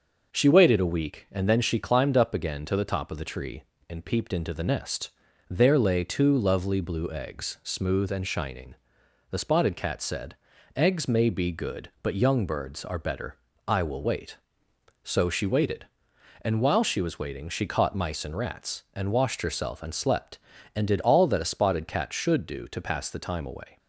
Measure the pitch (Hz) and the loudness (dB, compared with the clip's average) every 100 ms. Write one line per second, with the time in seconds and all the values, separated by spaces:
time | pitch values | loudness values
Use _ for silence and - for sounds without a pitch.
0 | _ _ _ - 143 175 165 104 90 85 | _ _ _ 2 6 8 8 6 4 0
1 | 76 - - 98 95 113 - 113 - 123 | -2 -8 -10 -2 2 2 2 -2 2 2
2 | 139 127 117 95 80 73 73 101 104 82 | 4 4 2 0 -4 -4 -2 -2 0 -2
3 | 71 76 80 - 69 60 _ _ _ 85 | -4 -8 -8 -8 -8 -10 _ _ _ -12
4 | - 117 110 87 82 80 85 139 - - | -2 -2 -2 -4 -4 -4 -2 -2 -4 -10
5 | - _ _ _ _ 90 123 147 104 90 | -10 _ _ _ _ 4 6 6 4 2
6 | 87 - 143 139 98 92 95 98 85 82 | 0 2 4 4 4 2 2 -2 -2 -4
7 | 82 76 64 - - - - - 92 95 | -4 -6 -10 -10 -12 -10 -10 -4 0 2
8 | 98 98 92 - 71 64 62 - _ _ | 0 -2 -4 -4 -6 -8 -16 -20 _ _
9 | _ _ _ 95 - 156 104 87 85 71 | _ _ _ -6 0 2 2 -2 -6 -6
10 | - 67 67 - _ _ _ - 170 185 | -6 -8 -8 -16 _ _ _ 0 2 2
11 | 139 113 117 92 87 85 67 65 - _ | 0 2 2 2 -2 -2 -6 -8 -14 _
12 | 104 92 127 135 85 73 69 71 - 87 | -4 2 2 2 0 -4 -6 -10 -8 -4
13 | 80 69 62 - _ _ - 101 82 69 | -4 -6 -8 -12 _ _ -2 0 0 -2
14 | 71 98 - - _ _ _ _ _ _ | -2 -4 -6 -20 _ _ _ _ _ _
15 | - - 87 - 98 131 160 - - _ | -4 0 0 0 0 0 0 -4 -12 _
16 | _ _ - - 113 110 131 196 233 110 | _ _ -20 -6 -2 2 4 2 2 0
17 | 87 - 71 67 85 - 101 - 98 98 | -2 -4 -6 -6 -8 -4 -2 2 2 2
18 | 82 76 76 82 120 - - - _ 95 | -4 -4 -6 -4 -6 -6 -10 -12 _ -6
19 | 98 117 131 - 85 - - - 80 - | -2 0 0 -2 -4 -4 -6 -6 -8 -4
20 | 135 110 - - _ - - - 104 98 | 0 -2 -2 -20 _ -20 -10 -4 0 2
21 | 117 151 175 92 82 - 101 85 - 92 | 6 6 6 2 -2 0 2 2 -2 -4
22 | 71 - - 160 82 69 60 - - 76 | -4 -4 0 0 -2 -10 -8 -10 -4 -4
23 | - 98 - 87 67 - - _ | -4 -8 -6 -6 -6 -10 -16 _